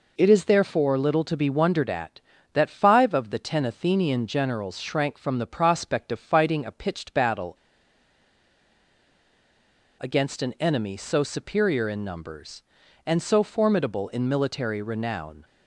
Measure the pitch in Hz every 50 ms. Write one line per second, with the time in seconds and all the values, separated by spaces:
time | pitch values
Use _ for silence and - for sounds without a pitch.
0 | _ _ _ - 185 190 214 190 - - 208 202 196 - - 170 147 139 135 135
1 | 135 147 147 160 156 - 170 143 151 139 135 147 160 175 180 160 131 107 92 85
2 | 82 - _ - _ _ _ _ _ _ _ 147 151 - - - - 202 208 240
3 | 262 240 175 139 120 104 117 113 - - 156 156 135 120 - - - 175 185 196
4 | 185 151 131 123 117 104 - 143 139 131 123 110 101 95 95 - - - - 156
5 | 147 147 - - - 143 131 123 117 - - - 170 165 170 - - _ - 117
6 | _ - 120 - - - - 160 156 156 165 151 131 107 - _ - 202 - -
7 | - - _ 143 127 117 110 98 90 87 - _ _ _ _ _ _ _ _ _
8 | _ _ _ _ _ _ _ _ _ _ _ _ _ _ _ _ _ _ _ _
9 | _ _ _ _ _ _ _ _ _ _ _ _ _ _ _ _ _ _ _ _
10 | - 131 - 143 139 135 - - 139 127 - _ 156 170 151 123 107 101 98 98
11 | - - - 147 143 - - 139 _ - - 208 214 202 156 123 113 107 104 104
12 | 101 98 90 85 78 82 78 76 69 - - - _ _ _ _ _ _ _ _
13 | _ 156 165 170 - - 214 214 202 - - 226 214 214 208 185 143 120 98 104
14 | 98 - - 120 123 127 139 139 139 131 - - 127 110 107 104 104 113 113 110
15 | 113 117 110 90 78 78 76 76 78 _ _ _ _